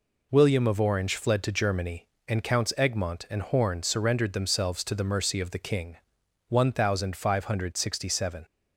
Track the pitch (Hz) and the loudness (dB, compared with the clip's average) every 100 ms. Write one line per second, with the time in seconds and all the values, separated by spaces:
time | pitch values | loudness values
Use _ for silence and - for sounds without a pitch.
0 | _ _ _ 135 147 135 120 104 104 98 | _ _ _ 6 6 6 2 2 2 2
1 | 95 - - 107 101 98 107 92 87 85 | 0 -2 0 0 0 0 0 0 -4 -8
2 | _ _ - 110 - 120 110 - 135 110 | _ _ -4 -2 2 0 0 0 0 0
3 | 87 87 - 104 - 135 107 87 - 113 | -4 -6 -6 -6 0 0 2 0 -2 0
4 | 110 120 110 98 95 - 90 90 - 104 | 0 0 0 -2 -2 0 -2 -2 -4 -2
5 | 98 101 - 98 90 - - 101 85 82 | -2 0 -2 -2 -4 -6 -4 -4 -6 -16
6 | _ _ _ _ _ 120 131 120 104 98 | _ _ _ _ _ 2 2 2 0 0
7 | 98 90 107 98 - 101 92 - 104 - | -2 -2 0 0 0 -2 -2 -4 -6 -6
8 | 92 - 92 87 87 _ _ | -6 -4 -4 -6 -18 _ _